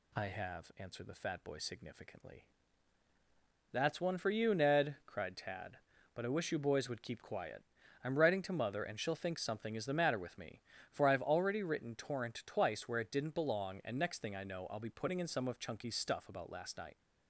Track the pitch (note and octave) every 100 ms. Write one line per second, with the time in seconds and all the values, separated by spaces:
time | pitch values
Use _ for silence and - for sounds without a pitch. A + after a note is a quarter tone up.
0 | _ - G2+ G2+ F#2 F2 - - F#2+ -
1 | G2+ - G2+ F2 - D#2 - - D2+ -
2 | - - - - _ _ _ _ _ _
3 | _ _ _ _ _ _ _ A#2 D3 -
4 | F3+ F3+ G3 G#3+ A3+ F#3+ D3 D3 C#3+ C#3+
5 | - - F#2+ F#2 - F#2 F#2 - _ -
6 | _ - A#2 D3 E3+ D#3+ C#3+ C#3 B2+ A2+
7 | - A2+ - G#2 E2 G#1 _ _ - -
8 | B2+ C3+ D#3+ F#3+ F3 F3 G#2+ G2+ G2 G#2+
9 | - E3 F3 E3 - A2 A2 A2 A2+ D3
10 | E3 A2 F2 - E2 - _ - - -
11 | C#3+ C3+ C3 D#3+ F#3+ G#3 F#3 D3+ A#2 A2+
12 | - C#3+ A#2 - - - D#3 G#2+ - A#2
13 | A2 C#3 D#3 E3+ D3 G#2 F#2+ F#2+ - B2
14 | E3+ - A2 G2 G2 F#2 F#2 G#2 A2+ -
15 | - F3+ E3+ C#3+ B2+ A#2 - A2+ A#2+ -
16 | - F2 - F2 E2 F2+ F#2 - D#2+ -
17 | _ _